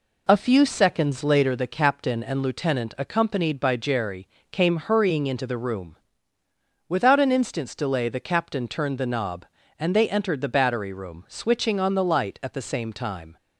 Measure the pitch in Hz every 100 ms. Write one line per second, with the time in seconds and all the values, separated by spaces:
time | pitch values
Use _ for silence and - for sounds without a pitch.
0 | _ _ - 202 - 262 285 - 190 -
1 | 147 131 147 143 135 127 127 - 147 -
2 | 135 117 110 135 135 127 170 135 113 -
3 | 139 220 226 196 160 139 135 123 131 131
4 | 107 92 - _ _ - 175 165 - 220
5 | 202 156 139 127 120 123 123 107 87 80
6 | _ _ _ _ _ _ _ _ _ 185
7 | 240 277 277 254 247 - 139 - 139 131
8 | 120 127 - 170 - 139 120 - 143 131
9 | 123 120 98 87 - _ _ _ 165 196
10 | 220 208 202 143 131 139 131 117 98 95
11 | 92 82 - - - 233 233 202 190 196
12 | 185 156 104 - 131 139 - 131 113 104
13 | 113 92 82 82 _